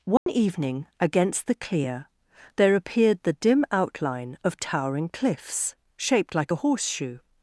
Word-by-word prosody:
One 255 - +2
evening 160 - -1
against 180 +2 +2
the 245 - +1
clear 140 - -4 0.5
there 200 -1 +6
appeared 215 0 +3
the 170 - +2
dim 245 - +4
outline 135 -9 -2
of 180 - 0
towering 145 +1 -2
cliffs, 260 +9 -2 0.2
shaped 240 -10 +1
like 155 +2 0
a 175 - +1
horseshoe. 150 - -1
175 Hz, 135 wpm, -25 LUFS, 145-220 Hz, 0.5 s, there